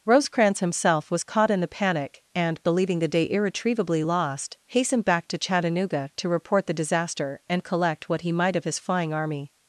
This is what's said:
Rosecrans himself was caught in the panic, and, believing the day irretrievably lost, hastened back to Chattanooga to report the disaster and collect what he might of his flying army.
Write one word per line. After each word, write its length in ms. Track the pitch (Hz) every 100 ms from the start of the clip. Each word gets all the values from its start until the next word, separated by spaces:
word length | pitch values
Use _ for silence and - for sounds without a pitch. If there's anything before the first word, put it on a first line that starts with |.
Rosecrans 580 | - 262 285 - 208 196
himself 500 | 175 - 185 160 -
was 120 | 175
caught 280 | - 220 220
in 80 | 196
the 80 | 175
panic, 560 | - 196 160 139 - _
and, 300 | 180 170 165
believing 340 | 170 170 185 170
the 100 | 160
day 220 | 170 160
irretrievably 760 | 196 202 - 233 233 175 160
lost, 540 | 156 175 151 135 - - _
hastened 360 | 247 254 254
back 240 | 196 170 -
to 100 | 170
Chattanooga 720 | - 185 175 170 190 147 139 -
to 140 | 175
report 380 | 170 - 196 190
the 60 |
disaster 680 | 165 156 170 170 - 143 139 -
and 160 | 180 -
collect 420 | 175 175 156 -
what 140 | 160
he 100 | 170
might 240 | 170 180 180
of 80 |
his 160 | 165 -
flying 320 | - 185 160
army. 400 | 156 156 147 143 _